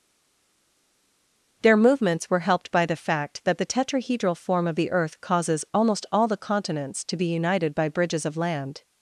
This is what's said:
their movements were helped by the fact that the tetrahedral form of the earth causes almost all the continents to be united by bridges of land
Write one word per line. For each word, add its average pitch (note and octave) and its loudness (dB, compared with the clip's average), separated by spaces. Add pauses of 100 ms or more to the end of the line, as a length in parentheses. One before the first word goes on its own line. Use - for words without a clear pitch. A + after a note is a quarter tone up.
(1600)
their A3 8
movements G#3+ 4
were F3 2
helped F#3 0
by F3 2
the D#3+ -2
fact D3+ -4
that F3 0
the F#3+ -2
tetrahedral B3 -2
form F3 -2
of D#3+ -2
the E3 0
earth E3 -2
causes E3+ -2 (100)
almost G#3+ 2
all A3 2
the G#3+ -2
continents D#3+ -6
to - -6
be F3 -2
united E3 0
by D#3 0
bridges E3 -2
of D3+ -4
land D#3 -6 (180)